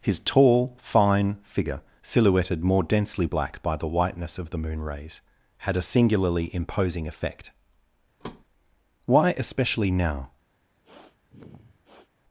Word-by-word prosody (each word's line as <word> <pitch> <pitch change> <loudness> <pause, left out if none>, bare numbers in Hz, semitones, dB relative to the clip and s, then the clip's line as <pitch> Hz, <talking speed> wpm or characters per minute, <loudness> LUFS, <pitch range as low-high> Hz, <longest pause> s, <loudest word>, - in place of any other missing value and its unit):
His 95 -6 0
tall 125 0 +4
fine 100 -3 +2
figure 85 -8 -5 0.2
silhouetted 95 -6 +2
more 95 +1 +2
densely 100 0 0
black 85 - -4
by 80 - -2
the 80 +1 -6
whiteness 85 +1 -2
of 85 -4 -9
the 85 - -6
moon 80 0 -6
rays 75 +1 -10 0.4
had 100 - -4
a 90 - 0
singularly 95 -6 +2
imposing 90 -2 -3
effect. - - -9 1.5
"Why - - +5
especially 115 -6 +1
now?" 75 -8 -3
90 Hz, 110 wpm, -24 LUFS, 80-100 Hz, 1.5 s, Why